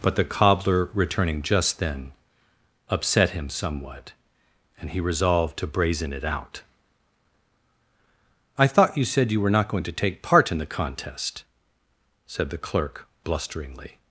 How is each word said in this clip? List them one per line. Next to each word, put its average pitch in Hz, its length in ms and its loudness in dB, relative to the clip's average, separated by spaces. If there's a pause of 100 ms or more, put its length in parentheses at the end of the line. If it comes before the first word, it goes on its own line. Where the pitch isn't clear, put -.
But 95 140 0
the 92 100 2
cobbler 95 680 2
returning 85 480 0
just - 380 0
then 69 340 -6 (760)
upset 92 420 2
him 76 180 -6
somewhat, 67 640 -8 (680)
and 85 120 -10
he 92 80 -4
resolved 85 580 2
to 85 100 -6
brazen 82 440 0
it 69 140 -8
out. - 380 -8 (1900)
"I 135 100 8
thought - 300 4
you 135 80 2
said 123 260 2
you 107 100 2
were 101 80 2
not 104 200 2
going 92 140 -2
to 87 80 -6
take 95 300 -4
part - 300 4
in 85 60 -2
the 78 80 -4
contest," - 760 -8 (840)
said 73 220 -4
the 71 80 -10
clerk - 500 -4 (160)
blusteringly. 71 760 -8 (100)